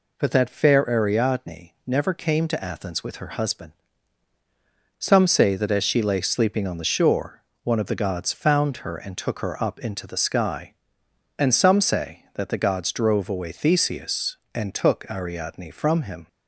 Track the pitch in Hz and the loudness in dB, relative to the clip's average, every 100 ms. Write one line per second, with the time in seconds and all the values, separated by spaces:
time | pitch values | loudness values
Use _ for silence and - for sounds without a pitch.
0 | _ _ 139 135 123 - 147 139 - 120 | _ _ 0 2 0 4 6 6 4 2
1 | 104 107 127 131 - 82 85 _ - 131 | 2 2 2 0 -4 -14 -16 _ -2 0
2 | 165 180 - 156 165 - 92 85 90 85 | 0 -2 0 0 0 -4 -6 -6 -8 -8
3 | - - 85 - 110 - 80 _ _ _ | -8 -10 -10 -4 -4 -4 -12 _ _ _
4 | _ _ _ _ _ _ _ _ _ _ | _ _ _ _ _ _ _ _ _ _
5 | - 190 185 - 107 95 104 101 - 123 | 4 6 6 4 4 4 0 0 2 0
6 | 107 98 - - 110 113 98 85 82 - | 2 0 -2 0 0 0 -4 -4 -4 2
7 | 165 87 - - _ _ 123 113 101 107 | 2 2 -2 -16 _ _ -2 -2 0 -2
8 | 101 90 - - 151 147 147 127 - 85 | -2 -2 -6 0 2 2 0 -4 -8 -8
9 | 95 92 - - 92 - 107 - 117 98 | -8 -6 -6 -4 -6 -2 -4 -4 -6 -6
10 | - 95 - 123 107 76 - _ _ _ | -8 -6 -2 0 -2 -4 -10 _ _ _
11 | _ _ _ - 139 117 185 196 - 95 | _ _ _ -2 0 4 6 4 2 -2
12 | 73 - _ - 98 104 104 92 87 - | -4 -12 _ -8 -4 0 0 0 -4 0
13 | 110 104 95 95 85 - 151 180 - 76 | 2 2 0 -4 -6 -2 2 2 0 -6
14 | - - - - _ 117 104 - 160 - | -6 -6 -6 -10 _ -6 -6 0 0 0
15 | - 98 87 87 82 - 85 - 151 165 | -6 -6 -6 -6 -8 -10 -14 -2 0 0
16 | 107 85 82 _ | -2 -8 -14 _